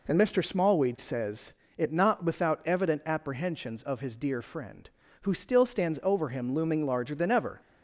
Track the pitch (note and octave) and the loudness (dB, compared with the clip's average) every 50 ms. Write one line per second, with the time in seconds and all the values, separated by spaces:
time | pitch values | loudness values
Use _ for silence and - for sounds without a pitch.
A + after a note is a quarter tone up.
0 | _ - D3+ E3+ G#3+ - - F#3+ E3 - - F#3 F#3 G3+ G3+ D#3+ C3+ B2 A#2 - | _ 2 4 4 4 4 2 -2 -2 0 0 2 2 4 4 4 2 0 -2 -6
1 | - - C#3 A#2+ A2 G#2 G#2+ G#2+ - - - _ _ _ _ - E3 D3 D#3 E3 | -8 -6 -4 -2 -2 -4 -6 -8 -12 -16 -18 _ _ _ _ -2 -2 0 2 2
2 | F#3+ A3 G3+ - F3 E3 - - F3 D#3+ D#3 - - D#3 F3+ F3+ F#3+ E3 D3+ C#3+ | 4 4 2 2 -2 -4 0 0 0 0 0 0 0 -2 0 2 2 0 0 0
3 | - D#3+ D#3+ D3+ - C#3 C3 B2 F3 F#3 E3 - - A#2+ A2+ A2 - C#3 C3+ A#2+ | -2 -4 -4 -4 -4 -6 -6 -4 -4 -4 -4 -6 -8 -10 -10 -8 -6 -6 -6 -4
4 | C#3 B2+ A2+ A2+ D3 C#3 C3+ A#2+ A2+ - - E3 B2 G2+ G#2 F#2+ - - _ _ | -6 -8 -6 -4 -2 -2 -2 -2 -6 -8 -10 -10 -10 -10 -14 -18 -20 -20 _ _
5 | _ _ - _ - G3 F#3 - - - B3 B3 B3+ B3 - - F3+ E3 D#3 C#3 | _ _ -20 _ -2 -2 -2 -2 -2 4 4 4 4 4 2 0 0 0 -2 0
6 | - F#3+ G3+ F#3+ D#3+ B2 B2 C3 A#2+ B2 C3 D#3 E3 D#3+ D#3+ D#3 D3+ C3+ B2+ B2 | 0 0 2 2 0 -2 -2 -4 -2 0 0 0 2 2 2 2 2 2 0 0
7 | A#2+ A#2+ D3 D3 E3+ F#3+ A#3+ A3+ C#3 G#2 G2+ - _ _ _ _ | 0 -2 -2 -2 2 2 2 2 2 -2 -8 -10 _ _ _ _